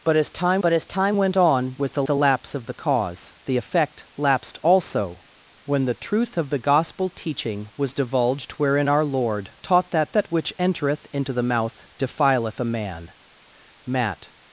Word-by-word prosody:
But 160 -1 +4
as 155 - +2
time 180 +3 +1
but 170 -2 +3
as 165 - +1
time 195 +2 +1
went 195 -1 +2
on, 130 -8 +4
with 140 -1 -2
the 140 - 0
the 145 0 +1
lapse 140 -1 +2
of 130 -5 -5
the - - -7
cause, 115 - -2
the 130 -2 0
effect 155 +4 -1
lapsed 140 -3 0
also, 105 - +2 0.4
when 140 -2 +1
the 125 - +1
truth 215 - -2
of 150 -4 -1
the 145 - -1
Gospel 160 +8 +1
teaching 110 -11 -5
was 140 -3 -1
divulged, 130 0 0
wherein 145 -1 +2
Our 150 +2 +4
Lord 115 -8 -2
taught 180 0 +3
that 155 +1 0
"that 210 -4 +1
which 165 -1 -1
entereth 155 -5 0
into 140 -2 -2
the 125 - 0
mouth 115 -2 -1 0.2
defileth 130 -4 +1
a 120 -1 -1
man" 95 -7 -6 0.7
(Matt. 125 -7 -2
140 Hz, 180 wpm, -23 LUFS, 125-165 Hz, 0.7 s, But